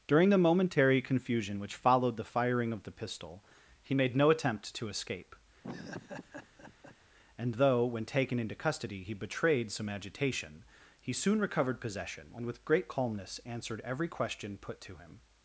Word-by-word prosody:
During 160 +7 +7
the 200 - +7
momentary 165 -7 +6
confusion 120 -6 -2
which 100 +1 -8
followed 125 -2 +4
the 110 - -6
firing 120 -1 0
of 100 -5 -10
the - - -12
pistol, - - -11 0.4
he 135 - -3
made 130 -2 +2
no 145 +2 +7
attempt 160 -9 +1
to - - -5
escape; - - -7 2.0
and 120 +1 -3
though 125 -1 +5
when 115 -2 -4
taken 130 -1 0
into 105 -3 -5
custody 120 -10 -4
he 110 - -8
betrayed 120 +1 0
some 110 0 -5
agitation, 100 - -4 0.3
he 130 - -6
soon 195 +13 +2
recovered 150 - 0
possession, 100 - -8
and 120 0 -8
with 120 0 -9
great 155 +4 +2
calmness 110 -8 -4
answered 115 -2 -8
every 130 +8 -3
question 105 -8 -5
put - - -12
to - - -15
him. - - -21
120 Hz, 160 wpm, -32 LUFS, 110-140 Hz, 2.0 s, During